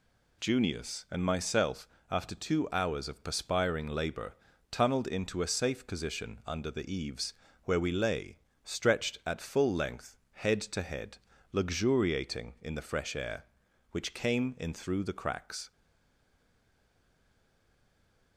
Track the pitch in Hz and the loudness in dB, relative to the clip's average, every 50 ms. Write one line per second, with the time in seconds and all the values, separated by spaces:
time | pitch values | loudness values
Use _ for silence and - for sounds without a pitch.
0 | _ _ _ _ _ _ _ _ - 110 120 127 113 85 67 57 - - - - | _ _ _ _ _ _ _ _ 0 2 4 4 4 2 2 -2 -8 -10 -12 -12
1 | - _ - 87 90 92 92 90 87 - - 113 95 73 65 - - _ _ _ | -10 _ -4 0 2 2 2 0 0 2 4 4 4 4 0 -6 -12 _ _ _
2 | _ _ 95 92 - - 90 - - - 151 156 - - - 92 92 87 76 71 | _ _ -2 -2 -2 -4 -10 -10 -2 0 0 0 0 0 0 0 0 2 0 -2
3 | 67 73 71 - _ - - - - - 90 92 92 90 82 78 78 76 73 76 | -4 -6 -10 -8 _ -4 -4 -4 -2 2 2 4 4 4 2 0 -2 -2 0 0
4 | 80 80 71 - 53 - - _ _ _ _ _ _ _ - - 117 123 135 131 | 0 0 -2 -4 -8 -10 -12 _ _ _ _ _ _ _ 2 2 2 4 4 0
5 | 120 - - 95 92 - - 90 85 82 - - 123 127 131 127 - - - 80 | 0 0 -2 -2 -2 -2 0 0 0 0 0 0 2 0 0 -2 -6 -8 -6 -4
6 | 80 78 - - - 58 55 - - - 78 80 73 78 71 - 67 - 95 92 | -4 -4 -4 -6 -8 -8 -12 -12 -8 -6 -6 -4 -4 -4 -6 -6 -6 -4 -4 -4
7 | 78 71 65 - - - - _ - - _ _ _ - 92 87 85 90 85 95 | -4 -4 -4 -6 -6 -6 -8 _ -20 -20 _ _ _ 2 2 4 4 2 2 2
8 | 110 113 90 62 50 50 - _ _ _ _ _ _ - - - - 120 110 - | 2 2 2 0 -4 -8 -16 _ _ _ _ _ _ -10 -8 4 4 4 4 6
9 | - - - - _ 85 85 - - - - 135 143 127 95 82 73 65 60 62 | 2 -6 -6 -4 _ -4 -4 -4 -6 0 4 4 4 4 4 2 0 -2 -4 -8
10 | - - - _ _ _ _ - - 107 110 104 - - - 101 87 - 78 65 | -14 -18 -20 _ _ _ _ -2 2 2 2 2 0 -4 -4 -6 -4 -4 -6 -6
11 | 53 52 - - _ _ - _ _ _ - 95 95 87 85 82 104 123 135 127 | -6 -10 -14 -20 _ _ -20 _ _ _ 0 0 2 2 0 2 4 6 6 6
12 | 104 87 76 67 65 - - 60 60 58 58 _ - 73 78 73 - - - 76 | 6 4 4 2 0 -2 -6 -8 -8 -10 -14 _ -8 -6 -6 -6 -4 -2 -2 -2
13 | 69 - - 71 64 58 52 50 - _ _ _ _ _ _ _ _ _ - 87 | -2 -2 -6 -4 -4 -4 -6 -8 -10 _ _ _ _ _ _ _ _ _ -6 -6
14 | - - - - - 120 120 123 127 127 123 - - 82 80 - - - 92 98 | -6 -4 -8 -2 0 2 2 4 2 0 -2 -4 -4 -4 -4 -4 -2 0 0 0
15 | 101 95 90 - - 78 - - - _ - - - - _ _ _ _ _ _ | 0 -2 -4 -2 -2 -2 -4 -4 -8 _ -12 -12 -12 -14 _ _ _ _ _ _
16 | _ _ _ _ _ _ _ _ _ _ _ _ _ _ _ _ _ _ _ _ | _ _ _ _ _ _ _ _ _ _ _ _ _ _ _ _ _ _ _ _
17 | _ _ _ _ _ _ _ _ _ _ _ _ _ _ _ _ _ _ _ _ | _ _ _ _ _ _ _ _ _ _ _ _ _ _ _ _ _ _ _ _
18 | _ _ _ _ _ _ _ | _ _ _ _ _ _ _